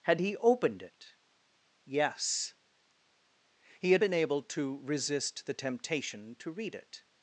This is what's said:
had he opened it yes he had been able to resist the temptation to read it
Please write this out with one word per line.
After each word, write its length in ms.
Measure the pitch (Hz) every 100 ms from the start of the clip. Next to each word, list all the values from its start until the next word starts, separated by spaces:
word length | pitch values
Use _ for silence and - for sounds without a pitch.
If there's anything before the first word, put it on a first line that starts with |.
had 160 | - 170
he 180 | 190 196
opened 440 | 233 240 147 95
it 340 | 90 _ - _ _ _ _ _ _ _
yes 680 | - 139 143 - - - - - _ _ _ _ _ _ _ _ _ _ - -
he 140 | 180
had 100 | 185
been 140 | 202
able 280 | 170 156 143
to 380 | - - 139 139
resist 640 | 131 147 127 143 - - -
the 80 |
temptation 840 | 131 135 123 - 156 - 110 107 120
to 100 | 170
read 240 | 170 214
it 300 | 101 - - _ _